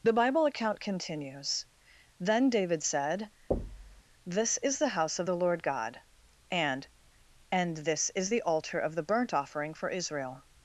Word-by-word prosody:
The 230 +1 +5
Bible 265 +7 +6
account 225 -7 -1
continues: 150 -8 -3 0.5
"Then 220 +8 +5
David 185 -9 +2
said, 155 +8 0 1.0
This 220 +6 +2
is 275 0 +2
the 295 -4 +2
house 160 -1 +1
of 180 0 -2
the 180 -1 0
Lord 175 -1 +1
God 110 -4 -3 0.5
and 145 -6 +1 0.6
and 180 -3 +1
this 155 0 +1
is 190 +3 -1
the 235 0 +3
altar 160 -5 0
of 155 - -2
the 170 - -1
burnt 225 +6 +1
offering 150 +2 -2
for - - -4
Israel." 140 -7 -4
175 Hz, 150 wpm, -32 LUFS, 150-220 Hz, 1.0 s, Bible